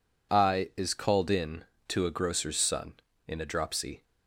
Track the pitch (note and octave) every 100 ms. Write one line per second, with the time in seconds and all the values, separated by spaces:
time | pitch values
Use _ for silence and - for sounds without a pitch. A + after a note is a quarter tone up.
0 | _ _ _ G#2 G2 F#2+ F#2 - F#2 -
1 | - G2+ F2+ G2 D#2 E2 - _ - -
2 | F2 E2 F2+ E2 - - - - D#2+ -
3 | _ _ - E2+ D#2 E2 D#2+ - - D#2
4 | _ _